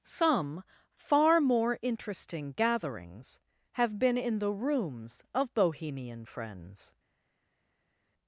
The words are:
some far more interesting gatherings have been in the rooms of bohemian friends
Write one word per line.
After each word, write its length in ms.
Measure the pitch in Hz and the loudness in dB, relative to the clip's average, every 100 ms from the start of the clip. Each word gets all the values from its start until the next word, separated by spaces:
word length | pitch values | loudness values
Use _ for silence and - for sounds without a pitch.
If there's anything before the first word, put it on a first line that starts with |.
some 600 | - - 330 240 143 160 - _ _ | -8 2 4 4 0 -6 -12 _ _
far 480 | _ - 294 311 330 | _ 2 4 6 6
more 380 | 277 240 233 240 | 4 4 2 0
interesting 680 | 254 226 - 196 - 160 143 | -2 -4 -6 -8 -6 -6 -6
gatherings 880 | 139 226 233 151 107 87 95 123 - _ _ _ | 0 0 2 -2 -6 -10 -14 -16 -20 _ _ _
have 280 | - 240 208 | 0 0 2
been 160 | 254 247 | 2 2
in 220 | 240 220 | 0 0
the 140 | 202 | 0
rooms 720 | 202 262 285 175 120 113 - - | -2 0 0 0 -6 -10 -14 -6
of 200 | 254 269 | -2 -2
bohemian 680 | - 180 156 156 135 123 117 | 2 2 2 -8 -6 -8 -10
friends 720 | 113 - 110 95 85 98 - _ _ _ _ _ _ _ _ _ _ _ _ _ | -10 -8 -8 -8 -12 -16 -20 _ _ _ _ _ _ _ _ _ _ _ _ _